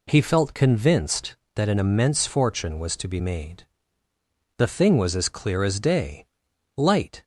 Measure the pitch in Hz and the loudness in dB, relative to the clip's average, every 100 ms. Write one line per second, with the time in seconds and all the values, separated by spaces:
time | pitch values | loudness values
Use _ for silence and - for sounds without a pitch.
0 | - 147 - 165 151 - 135 113 131 156 | 2 2 4 0 0 2 2 4 2 0
1 | 78 - - - _ - 104 101 98 101 | -2 -8 -10 -18 _ -4 -2 0 2 2
2 | 127 147 - 139 123 - 85 78 82 - | 2 0 -2 0 -2 -2 -8 -6 -8 -6
3 | 95 90 90 87 78 87 _ _ _ _ | -6 -4 -4 -6 -10 -16 _ _ _ _
4 | _ _ _ _ _ - 120 - 196 151 | _ _ _ _ _ -2 -2 2 4 4
5 | 90 90 - - 107 92 98 101 147 175 | 2 -2 -4 -6 -4 -2 0 0 0 -2
6 | 76 73 _ _ _ _ _ - 151 196 | -4 -12 _ _ _ _ _ -2 0 0
7 | - - | -2 -12